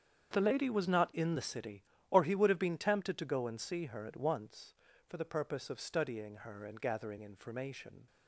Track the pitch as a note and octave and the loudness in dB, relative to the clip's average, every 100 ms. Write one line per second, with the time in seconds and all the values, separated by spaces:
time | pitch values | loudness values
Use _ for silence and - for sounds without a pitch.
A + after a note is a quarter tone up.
0 | _ _ _ G3+ G3+ C#4 C4+ G#3 F#3 F3+ | _ _ _ 2 4 2 2 0 4 4
1 | E3+ - E3 D#3+ - B2 G#2+ G2+ _ _ | 4 2 0 0 -2 -6 -8 -12 _ _
2 | _ F#3+ D3+ G3 G#3 F3+ F3+ E3 G#3 G#3 | _ 6 8 4 4 4 0 2 2 2
3 | F#3 E3 C#3+ C#3 A#2+ A2+ - F3 D#3 A2 | 0 -6 -2 0 0 -6 -6 -6 -6 -8
4 | A2 - C#3+ C3+ G#2+ - - _ _ - | -8 -2 0 0 -4 -16 -20 _ _ -20
5 | _ E3+ D#3+ D#3 C#3+ C#3 - C3 - E3+ | _ -8 -4 -2 -2 -4 -6 -8 -2 0
6 | C#3+ A2+ G#2+ G#2+ A#2 G2+ G#2 G#2+ C3 A2 | 0 -4 -8 -10 -12 -10 -10 -4 -2 -2
7 | A2 G#2 G#2 G2 - A#2 C3+ C3 - G2 | -4 -8 -10 -12 -8 -6 -6 -10 -14 -18
8 | A#2+ _ | -20 _